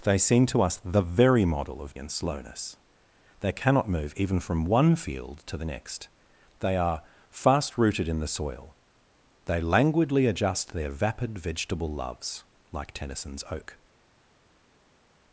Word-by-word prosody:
They 100 -1 +4
seem 120 +7 +6
to 125 -1 +2
us 90 -2 -1
the 95 +3 +3
very 115 +5 +5
model 75 -6 -3
of - - -13
and - - -12
slowness; - - -6 0.6
they - - 0
cannot 130 -4 +2
move 75 -5 -3
even 95 -2 0
from 80 -2 -2
one 140 - +6
field 65 - -8
to - - -7
the - - -8
next; 80 -5 -8 0.5
they 95 -1 0
are 85 -3 0 0.3
"fast 135 0 +3
rooted 105 -6 +2
in 80 -1 -2
the 75 - -4
soil"; - - -6 0.7
"they 85 0 0
languidly 135 - +4
adjust 100 -4 0
their 75 -4 -5
vapid 110 - -3
vegetable 80 -2 -4
loves" 60 -4 -7 0.3
like - - -9
Tennyson's 70 0 -8
Oak. - - -11
95 Hz, 145 wpm, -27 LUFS, 80-120 Hz, 0.7 s, seem